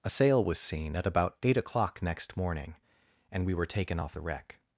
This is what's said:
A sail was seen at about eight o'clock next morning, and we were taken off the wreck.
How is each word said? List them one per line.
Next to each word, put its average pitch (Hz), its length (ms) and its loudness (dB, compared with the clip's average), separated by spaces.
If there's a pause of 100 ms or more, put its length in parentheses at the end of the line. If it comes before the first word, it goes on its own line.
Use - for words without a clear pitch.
A 113 60 -2
sail 135 380 4
was 85 140 0
seen 78 360 -6
at 90 120 -2
about 87 360 2
eight 127 140 4
o'clock 110 440 -2
next - 360 -4
morning, 82 380 -4 (560)
and 92 140 -2
we 92 80 0
were 85 140 0
taken 90 320 -2
off 82 180 -4
the 78 80 -10
wreck. 78 380 -8 (200)